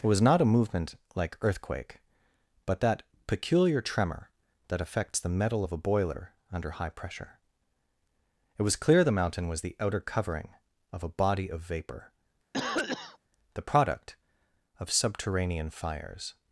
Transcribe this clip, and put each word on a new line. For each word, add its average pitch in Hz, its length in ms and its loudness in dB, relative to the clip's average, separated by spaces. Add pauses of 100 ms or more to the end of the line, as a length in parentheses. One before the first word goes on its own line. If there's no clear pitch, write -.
It 113 40 2
was 104 140 6
not 147 200 8
a 151 40 6
movement 107 500 2 (180)
like 85 280 -2
earthquake, - 580 -4 (640)
but 95 140 0
that 110 240 2 (240)
peculiar 160 540 2
tremor - 500 -2 (380)
that 90 120 -2
affects - 380 -4
the 87 100 -2
metal 104 340 2
of 87 120 -2
a 85 40 -4
boiler 92 540 0 (220)
under 80 180 -4
high 82 200 -6
pressure. - 480 -14 (1200)
It 107 60 0
was 104 140 2
clear 175 260 6
the 151 80 4
mountain 87 380 0
was 80 100 -4
the 90 180 -8
outer 101 220 -2
covering 87 520 -4 (420)
of 85 100 -8
a 82 60 -6
body 95 400 0
of 82 100 -8
vapor, 82 540 -10 (1400)
the - 80 -8
product - 540 0 (640)
of 92 100 -8
subterranean 92 800 -2
fires. - 640 -10 (180)